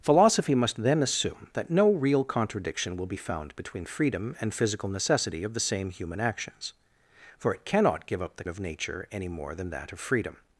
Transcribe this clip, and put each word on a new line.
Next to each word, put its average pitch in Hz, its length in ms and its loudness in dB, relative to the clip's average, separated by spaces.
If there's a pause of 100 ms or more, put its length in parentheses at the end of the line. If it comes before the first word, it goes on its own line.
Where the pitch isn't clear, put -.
Philosophy 165 540 6
must 120 260 0
then 143 220 4
assume - 500 -2
that - 160 -4
no 202 220 6
real 139 320 4
contradiction 92 760 -2
will 90 80 -4
be 95 100 -6
found 78 400 -6
between 95 300 -10
freedom 113 560 -2
and 110 100 0
physical 104 380 -2
necessity 98 540 0
of 110 100 -6
the 113 60 -4
same 98 320 -2
human 87 280 -8
actions, - 540 -4 (640)
for 110 160 0
it - 120 -10
cannot 170 420 2
give 98 120 -2
up 87 180 -6
the - 100 -12
of 90 140 -8
nature 82 500 -6
any 95 160 -6
more 80 300 -8
than 90 140 -6
that 69 200 -8
of - 80 -12
freedom. 95 380 0 (220)